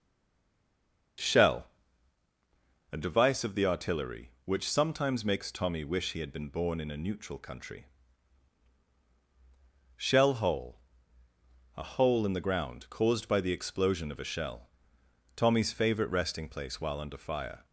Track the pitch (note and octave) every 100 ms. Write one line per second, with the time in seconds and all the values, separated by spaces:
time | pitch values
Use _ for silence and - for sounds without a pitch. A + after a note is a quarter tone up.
0 | _ _ _ _ _ _ _ _ _ _
1 | _ - - C3 F#2+ A#1+ - _ _ _
2 | _ _ _ _ _ _ _ _ _ D#2+
3 | E2+ E2 B2+ C3 A2+ G2+ F#2+ F2 - E2
4 | B1+ A1+ A#1 _ - G2+ - - D#3 D3+
5 | C#3+ B2 G#2 G2+ - - F#2 E2 D2 F2+
6 | - E2 D2+ D2+ D2 D#2+ F2 E2 D2+ D2
7 | F2 G#2+ - C#2 - B1+ - G1+ - _
8 | _ _ _ _ _ _ _ _ _ _
9 | _ _ _ _ - - _ _ _ -
10 | - C3 C#3 A#2+ G2 C#2+ B1 - _ _
11 | _ - _ _ _ _ _ - B2+ -
12 | B2+ A#2+ G#2 F2+ F#2+ F#2 C2+ A#1+ - -
13 | A2 A#2 - G2+ F#2 E2+ - - F#2+ F2+
14 | D#2 C#2 C2+ - C#2+ A#1 - _ _ _
15 | _ _ _ - A#2 A2+ G#2+ - A2+ G#2+
16 | G#2+ F2+ E2 - D#2 - C2+ - D#2 D2
17 | D2+ D2 - D2+ B1 - _